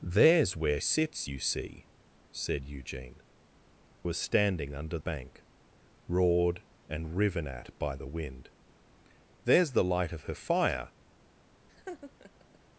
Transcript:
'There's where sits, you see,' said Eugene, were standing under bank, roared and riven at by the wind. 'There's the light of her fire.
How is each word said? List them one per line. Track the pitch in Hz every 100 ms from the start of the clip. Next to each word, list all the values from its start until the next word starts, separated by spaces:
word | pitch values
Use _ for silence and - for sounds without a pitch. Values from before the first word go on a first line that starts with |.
'There's | 87 92 151 170 110 80
where | 76 71
sits, | - - 156 - -
you | 67
see,' | - - - - - - _ _ _
said | - - 73
Eugene, | 69 69 64 65 64 - - - _ _ _ - - -
were | 87
standing | 85 - 107 104 90 71
under | 71 78 82
bank, | 87 73 65 - - _ _ - - _ -
roared | 87 90 87 87 87 - _ -
and | 80 80 87
riven | 104 87 73
at | 64 - -
by | 73 67
the | 69
wind. | 80 73 65 - _ _ _ _ - - - _ -
'There's | 120 160 160
the | 120
light | 92 90 87
of | 80
her | -
fire. | 76 - 175 139 65 60 - - _ _ _ _ _ - - - 339 277 - - _ - - _